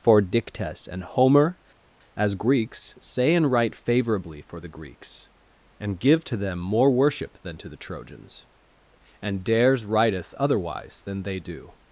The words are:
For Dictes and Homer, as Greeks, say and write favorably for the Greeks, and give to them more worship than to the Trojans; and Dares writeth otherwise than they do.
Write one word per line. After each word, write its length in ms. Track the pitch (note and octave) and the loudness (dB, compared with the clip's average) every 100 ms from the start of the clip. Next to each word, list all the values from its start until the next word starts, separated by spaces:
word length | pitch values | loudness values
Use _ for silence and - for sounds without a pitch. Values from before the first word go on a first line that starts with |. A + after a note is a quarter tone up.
For 180 | - G#2+ | 8 6
Dictes 680 | F#2+ A#2 - - F2 - - | 6 -2 -2 -8 -8 -8 -10
and 160 | F#2 | -10
Homer, 560 | F2+ - C3 C#3+ D#3 F3+ _ _ _ _ _ | -6 2 6 6 4 0 _ _ _ _ _
as 200 | - G#2 | -2 -2
Greeks, 640 | G2 A2 C3+ A2 - - - | 0 2 2 0 -8 -14 -14
say 340 | - - B2+ | -8 0 2
and 160 | E3+ D3+ | 4 4
write 240 | B2 A#2 | 2 0
favorably 680 | - - A#2+ A#2 G#2 E2+ D2+ | -2 0 2 2 -2 -4 -14
for 180 | - E2 | -14 -12
the 80 | E2 | -12
Greeks, 640 | D2+ D2 A#1+ - - - _ _ _ _ _ | -14 -16 -16 -18 -18 -20 _ _ _ _ _
and 200 | G#2 F#2+ | -6 0
give 220 | B2+ D#3+ - | 4 2 2
to 100 | G#2+ | -4
them 220 | G2 F2+ | -2 -4
more 320 | F2+ A2 C3+ | -2 2 4
worship 480 | B2+ C#3+ - D#2 - | 4 2 0 -10 -10
than 180 | F2+ D#2+ | -12 -12
to 140 | - | -14
the 80 | D2+ | -14
Trojans; 680 | - D#2 B1 B1+ G1+ - _ _ _ _ _ _ _ _ | -12 -12 -12 -18 -18 -20 _ _ _ _ _ _ _ _
and 200 | G#2 G2 | -6 -4
Dares 440 | F#2 A2+ B2 C3 G#2 | 0 4 4 2 0
writeth 480 | G#2+ A2+ F#2+ E2+ - | 2 2 0 -8 -4
otherwise 640 | C#3+ A#2 E2+ - - - | 0 0 -2 -8 -12 -14
than 220 | - G2 | -8 -6
they 180 | F#2+ F#2+ | -6 -8
do. 320 | F2 D2+ - - _ | -8 -12 -14 -20 _